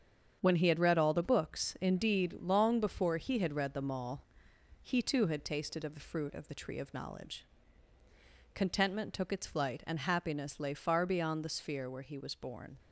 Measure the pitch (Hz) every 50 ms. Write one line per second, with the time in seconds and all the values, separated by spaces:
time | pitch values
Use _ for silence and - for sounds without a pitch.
0 | _ _ _ _ _ - _ _ - 185 180 165 180 175 160 165 175 175 170 170
1 | 156 151 156 170 170 - 262 190 156 - - - - - - - 190 185 185 180
2 | 220 220 208 190 180 170 170 - 175 175 190 202 214 226 240 233 214 196 - -
3 | 190 175 160 165 - - 262 226 190 156 147 147 143 139 139 143 135 135 135 131
4 | 123 120 135 - - _ _ - - - - _ _ _ - - - - - 247
5 | - - - 262 220 165 156 147 - - 156 147 151 - - 156 147 147 151 156
6 | - - - 165 147 143 - - 147 - 143 - - - - - 139 - - 127
7 | - - - - - - - - - _ - _ _ - _ - - _ - _
8 | - - - - - - - - - - _ - 196 180 - - 196 196 185 214
9 | 214 - - - 185 - 196 - - - - 160 139 131 120 - - - 165 151
10 | 131 175 180 175 - 165 151 147 143 147 - - 151 139 147 - - 175 165 170
11 | 180 180 185 175 165 160 160 156 156 160 - - - - 147 139 131 127 131 131
12 | 135 131 151 135 127 - - _ - 131 120 90 - - 139 - - -